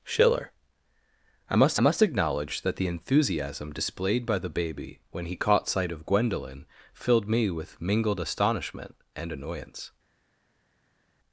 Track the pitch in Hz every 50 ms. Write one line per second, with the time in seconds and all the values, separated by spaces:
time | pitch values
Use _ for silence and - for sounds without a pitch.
0 | _ - - - 104 - - - - - _ _ _ _ _ _ _ _ _ _
1 | _ _ _ _ _ _ _ _ _ - - 104 127 151 - - 113 143 175 -
2 | 214 185 139 101 85 78 69 73 76 76 - - - 92 87 - 92 87 87 -
3 | - - 131 151 147 104 90 76 69 71 71 - 78 76 73 - - - - -
4 | 92 95 107 127 120 113 107 92 85 87 78 87 85 82 76 73 69 - - _
5 | _ _ - 90 87 85 87 - - 107 104 98 - - - 98 90 85 85 76
6 | 78 - 98 104 120 117 98 73 65 65 69 69 - _ - - - - _ -
7 | - - 120 117 104 101 110 120 117 98 87 80 78 - - - - 90 104 110
8 | 107 107 101 90 85 - - - 101 110 113 92 - - - - - - - _
9 | _ _ _ - 80 85 82 69 69 80 85 73 - - - - - - _ _
10 | _ _ _ _ _ _ _ _ _ _ _ _ _ _ _ _ _ _ _ _
11 | _ _ _ _ _ _